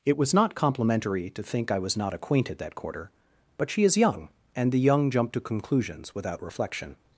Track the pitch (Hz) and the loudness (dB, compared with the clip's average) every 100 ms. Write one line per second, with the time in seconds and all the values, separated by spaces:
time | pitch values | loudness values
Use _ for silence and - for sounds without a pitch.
0 | - 143 135 185 220 - 147 135 113 113 | 0 2 4 4 4 2 0 2 2 2
1 | 107 95 87 - 101 120 117 98 95 107 | 0 -4 -4 -10 -4 -4 0 -2 0 -2
2 | 98 87 - 139 117 - 78 - 85 76 | -2 -4 0 0 0 -6 -10 -10 -10 -10
3 | 80 _ _ _ _ - 147 - 202 208 | -14 _ _ _ _ -6 -4 2 4 6
4 | 226 90 78 _ _ - 123 127 127 143 | 2 2 -12 _ _ 0 2 4 4 4
5 | 143 127 117 123 - 107 - 135 92 76 | 4 2 0 -4 -4 -6 0 0 0 -8
6 | - 101 92 85 87 - 104 - 71 71 | -10 -6 -6 -6 -10 -6 -6 -6 -12 -16
7 | _ | _